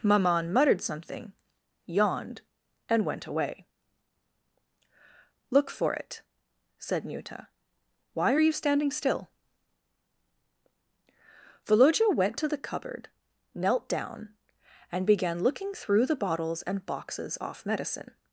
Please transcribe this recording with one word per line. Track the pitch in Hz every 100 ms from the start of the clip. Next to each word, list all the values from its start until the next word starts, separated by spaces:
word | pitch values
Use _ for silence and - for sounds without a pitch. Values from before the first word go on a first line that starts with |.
Maman | 208 208 180 170 165
muttered | 202 294 180
something, | - 156 - - 101 _ _ _ _ _
yawned, | - 175 208 135 - - _ _ _ _ -
and | 226
went | 170 135 -
away. | 151 143 - _ _ _ _ _ _ _ _ _ _ _ _ _ _ - - _ _ _
"Look | 262 277
for | - 165
it," | - - - _ _ _ _ _ _
said | - 175
Nyuta. | 170 143 - - - _ _ _ _ _ _
"Why | - 180
are | 285
you | 311
standing | 302 - 285 294
still?" | - - - - _ _ _ _ _ _ _ _ _ _ _ _ _ _ _ _ _ _ _ - - - -
Volodya | - 214 277 330 440
went | 254 190 -
to | 302
the | 285
cupboard, | - - - - - _ _ _ _
knelt | 175 185 254 _
down, | 165 - - - _ _ _ _ - -
and | 180 185
began | 202 175 170
looking | 202 277 196
through | 190 - 202 254
the | 277
bottles | 190 165 165 165
and | - 196
boxes | - 143 - - 160 -
off | - -
medicine. | 196 214 - - - _ _